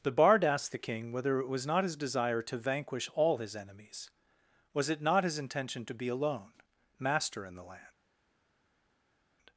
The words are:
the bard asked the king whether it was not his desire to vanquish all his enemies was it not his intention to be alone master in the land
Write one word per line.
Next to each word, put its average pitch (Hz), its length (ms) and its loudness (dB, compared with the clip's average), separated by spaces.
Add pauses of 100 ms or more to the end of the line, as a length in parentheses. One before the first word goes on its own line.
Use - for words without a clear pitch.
the 143 80 2
bard 180 320 8
asked 143 280 0
the 123 80 -6
king 117 320 -4
whether 131 280 0
it 131 80 -2
was 131 200 -2
not 170 160 4
his 175 120 -2
desire 120 480 0
to - 140 -6
vanquish 131 560 -4
all 156 240 4
his 107 180 -6
enemies 101 540 -14 (640)
was 143 160 0
it 151 120 -2
not 175 220 4
his 160 140 -2
intention 131 480 -6
to - 80 -8
be 120 140 -4
alone 127 460 -2 (500)
master 131 420 -2
in 92 100 -12
the 90 80 -14
land 92 220 -18 (1700)